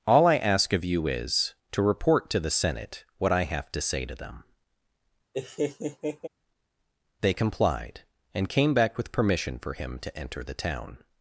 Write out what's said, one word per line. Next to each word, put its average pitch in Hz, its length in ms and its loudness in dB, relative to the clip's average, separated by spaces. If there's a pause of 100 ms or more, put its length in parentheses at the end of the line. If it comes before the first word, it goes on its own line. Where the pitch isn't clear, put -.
"All 139 180 8
I 165 120 6
ask 98 360 2
of 87 120 0
you 87 220 0
is, 62 460 -2 (200)
to - 80 0
report 104 500 2
to 107 80 0
the 78 100 -2
senate - 560 -4 (140)
what 95 120 2
I 90 120 2
have 78 300 -6
to 73 80 -4
say 69 260 -4
to 62 80 -10
them." 55 300 -14 (2750)
They 98 120 2
complied, 87 680 0 (340)
and 95 160 -2
came 143 240 4
back 117 240 2
with - 140 -6
permission 90 480 0
for 69 140 -8
him 64 260 -8
to - 180 -10
enter 71 240 -10
the 62 140 -10
town. 62 420 -8 (220)